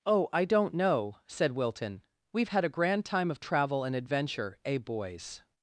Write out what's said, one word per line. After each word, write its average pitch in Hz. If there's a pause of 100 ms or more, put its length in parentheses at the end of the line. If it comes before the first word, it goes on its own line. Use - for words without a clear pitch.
"Oh, 202
I 175
don't 208
know," 147
said 147
Wilton. 113 (280)
"We've 233
had 202
a 165
grand 180
time 180
of 139
travel 139
and 131
adventure, 127
eh, 139
boys?" 104 (200)